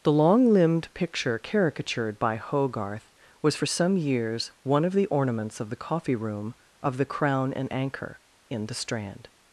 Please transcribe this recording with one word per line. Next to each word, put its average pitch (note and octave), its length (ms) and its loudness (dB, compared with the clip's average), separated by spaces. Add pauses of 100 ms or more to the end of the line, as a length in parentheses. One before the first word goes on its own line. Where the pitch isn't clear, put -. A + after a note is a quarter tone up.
The D#3 80 4
long F#3 400 6
limbed E3 440 4
picture C3+ 420 -2
caricatured B2+ 800 -2
by A2+ 200 0
Hogarth A2 720 -2 (320)
was D3+ 120 4
for - 140 -2
some F#3 300 2
years A#2 560 -2 (100)
one C#3+ 220 2
of F#3 80 -2
the G3 140 2
ornaments A#2 520 -2
of G#2+ 120 -6
the A2+ 40 -4
coffee D#3 400 -4
room G#2+ 400 -6 (260)
of B2+ 160 -4
the C3+ 80 0
Crown C3+ 480 0
and C3+ 200 -4
Anchor - 480 -6 (280)
in G#2+ 180 -6
the D3+ 80 -10
Strand. A2 520 -8 (260)